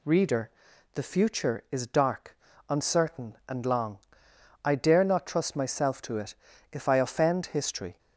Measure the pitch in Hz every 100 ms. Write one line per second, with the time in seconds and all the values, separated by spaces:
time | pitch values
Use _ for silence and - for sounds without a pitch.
0 | 147 170 190 117 110 _ _ - _ -
1 | - 180 220 - 139 113 _ 135 120 147
2 | 135 113 - _ _ - - 147 - 170
3 | 160 - 113 - - 131 123 123 113 101
4 | _ _ _ _ - _ 147 139 156 165
5 | 190 185 - 170 - 147 131 - 139 131
6 | - 110 104 - _ - _ 143 - 131
7 | 127 - 160 180 - 147 - - 90 -
8 | _